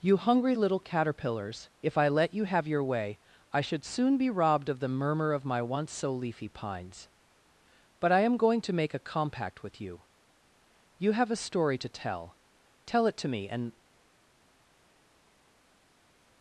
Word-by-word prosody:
You 195 +2 +6
hungry 250 +6 +4
little 195 -4 +2
Caterpillars, 130 - -3
if 155 - -1
I 150 -1 +5
let 155 +4 +3
you 215 +1 -1
have 175 -5 +1
your 150 -2 +1
way, 110 -6 -3 0.3
I 140 - +3
should 150 -1 -4
soon 260 +2 +3
be 260 -1 +2
robbed 155 - +3
of 145 -4 -2
the 135 - -2
murmur 150 +4 0
of 145 -2 -2
my 125 -3 -1
once 135 +6 -4
so 140 - -3
leafy 120 -4 -6
pines. 95 -3 -11 0.9
But 175 - +3
I 185 +1 +8
am 235 +3 +4
going 225 0 +4
to 200 - -3
make 155 -2 0
a - - -4
compact 150 - -4
with 105 - -14
you. 90 -5 -11 1.0
You 205 +4 +3
have 240 +2 +2
a 230 - 0
story 160 - 0
to 125 0 -8
tell. 85 -6 -8 0.5
Tell 235 -1 +3
it 215 - +2
to - - -4
me; 110 -7 -4
and 120 +2 -6
150 Hz, 170 wpm, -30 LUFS, 125-190 Hz, 1.0 s, I